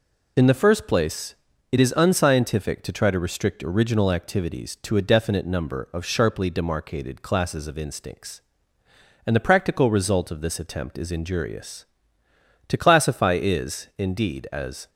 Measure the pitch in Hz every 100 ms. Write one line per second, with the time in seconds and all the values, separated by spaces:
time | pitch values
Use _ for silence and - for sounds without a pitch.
0 | _ _ _ - 131 131 202 214 - 95
1 | 78 - - _ _ _ _ 131 127 135
2 | 175 180 147 131 117 110 - - - 90
3 | 107 90 85 - 104 - 73 95 117 110
4 | 98 87 - 104 85 62 57 - - 104
5 | 92 113 - 98 - 90 78 65 - 87
6 | - - 110 - 92 82 85 78 - 78
7 | 64 65 - 98 87 80 76 71 73 -
8 | - - - - _ _ _ _ _ _
9 | _ _ - 113 - 190 190 - 127 107
10 | 95 95 85 78 80 - 80 - 65 -
11 | 85 82 82 90 62 52 - - _ _
12 | _ _ _ _ _ _ - 131 175 165
13 | 143 - 98 90 98 82 65 - - -
14 | 95 92 107 67 - 71 65 65 -